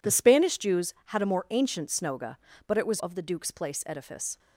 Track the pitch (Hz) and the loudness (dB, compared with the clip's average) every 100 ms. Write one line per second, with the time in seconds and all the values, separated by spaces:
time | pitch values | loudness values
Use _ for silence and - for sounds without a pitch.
0 | 208 - 240 277 339 - 202 180 175 - | 2 6 8 8 6 0 0 0 -2 -10
1 | - 214 202 185 - 233 269 180 147 - | -6 -2 0 -2 -2 -2 0 -2 -4 -4
2 | 160 131 117 135 - - - 214 - 208 | -4 -6 -10 -12 -20 -20 -2 -2 0 -2
3 | 175 175 170 170 - - 156 143 - 147 | -4 -8 -6 -6 -6 -6 -6 -6 -8 -10
4 | - - - - _ | -10 -10 -10 -10 _